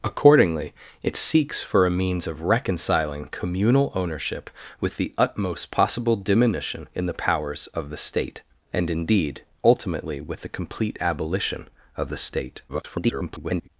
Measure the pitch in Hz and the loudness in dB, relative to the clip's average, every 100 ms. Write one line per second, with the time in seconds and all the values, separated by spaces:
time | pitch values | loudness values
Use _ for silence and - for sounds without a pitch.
0 | - - 143 147 92 80 73 _ - _ | -4 4 6 8 4 0 -6 _ -20 _
1 | - - - 160 147 - - 101 90 90 | -4 2 4 4 2 -4 0 2 4 2
2 | 92 90 82 73 85 113 - 87 - 85 | 0 0 -4 -4 0 0 0 -2 2 2
3 | 76 73 73 - 90 90 107 135 139 95 | 0 -6 -8 -6 -4 0 2 4 2 -2
4 | 90 76 - 80 - - - - - - | -4 -4 -6 -6 -10 -20 -20 -6 -6 -2
5 | 90 - 123 - 95 85 - - 98 - | -4 0 0 0 -4 -4 -2 2 2 2
6 | 117 110 95 101 120 80 - - 76 - | 0 0 2 4 4 2 -4 -8 -8 -4
7 | 90 - - 80 73 73 - 82 73 76 | -4 -2 0 0 -2 -6 -6 -6 -6 -4
8 | - 87 69 - _ _ _ - 85 82 | -2 0 -4 -8 _ _ _ -2 0 0
9 | 82 107 76 69 _ _ 113 123 - 82 | 2 2 2 -6 _ _ 4 4 0 -4
10 | 78 71 76 82 - - 87 - 107 - | -4 -8 -6 -10 -8 -8 -8 -4 -4 0
11 | 87 78 80 92 - - - _ _ - | -2 -2 -2 -2 -2 -6 -12 _ _ -6
12 | 69 71 - 76 65 - _ 73 - - | -4 0 0 0 -6 -12 _ -8 -6 -2
13 | 82 69 82 78 80 90 - | -2 -2 -6 -6 -4 -4 -4